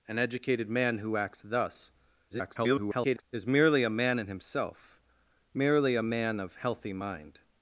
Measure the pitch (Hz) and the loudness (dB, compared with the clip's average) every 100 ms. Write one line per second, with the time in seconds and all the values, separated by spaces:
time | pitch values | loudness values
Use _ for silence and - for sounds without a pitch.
0 | - 113 120 123 - 120 107 120 123 113 | -6 -2 -2 -2 -2 -2 0 0 0 0
1 | 110 110 101 - 104 120 98 - - _ | -2 -2 -2 -8 -4 -2 -2 -6 -20 _
2 | _ _ _ 110 92 - 117 135 101 123 | _ _ _ -8 -8 -2 2 2 0 0
3 | 123 120 - 120 98 139 156 143 117 110 | 0 -2 -4 -6 2 6 6 6 2 2
4 | 123 123 101 95 - - 90 - - - | 0 0 -2 -8 -6 -4 -4 -8 -20 -20
5 | _ _ _ _ _ 131 139 147 139 120 | _ _ _ _ _ 0 4 4 4 2
6 | 113 117 113 107 92 - 123 110 110 95 | 2 0 0 -2 -6 -4 -4 -4 -6 -6
7 | 101 85 76 - _ _ | -6 -8 -12 -20 _ _